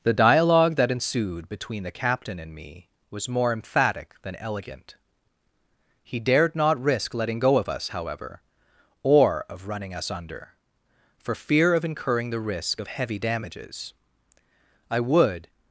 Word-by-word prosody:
The 115 Hz, -, +3 dB
dialogue 165 Hz, +8 st, +6 dB
that 125 Hz, -1 st, +4 dB
ensued 110 Hz, -9 st, -3 dB
between 105 Hz, 0 st, -8 dB
the 90 Hz, -, -8 dB
captain 125 Hz, -4 st, -3 dB
and 80 Hz, 0 st, -14 dB
me 75 Hz, -1 st, -17 dB, 0.2 s
was 105 Hz, +3 st, -6 dB
more 125 Hz, -1 st, +1 dB
emphatic 110 Hz, -2 st, -1 dB
than -, -, -9 dB
elegant. 105 Hz, -3 st, -10 dB, 1.1 s
He 120 Hz, -, -7 dB
dared 140 Hz, +8 st, +3 dB
not 155 Hz, -3 st, +2 dB
risk 130 Hz, -6 st, 0 dB
letting 115 Hz, -1 st, -3 dB
go 130 Hz, +3 st, +4 dB
of -, -, -2 dB
us, -, -, -5 dB
however, -, -, -9 dB, 0.6 s
or 140 Hz, -1 st, +5 dB
of 95 Hz, +2 st, -14 dB
running 100 Hz, -3 st, -7 dB
us 90 Hz, -, -5 dB
under, 85 Hz, -2 st, -11 dB, 0.6 s
for -, -, -5 dB
fear 165 Hz, +4 st, +3 dB
of 165 Hz, 0 st, 0 dB
incurring 120 Hz, -7 st, -2 dB
the 115 Hz, -, -3 dB
risk 105 Hz, -6 st, -3 dB
of -, -, -8 dB
heavy 115 Hz, -5 st, -5 dB
damages. 115 Hz, -1 st, -6 dB, 1.0 s
I 115 Hz, -, 0 dB
would 120 Hz, -, +2 dB
115 Hz, 150 wpm, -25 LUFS, 105-135 Hz, 1.1 s, dialogue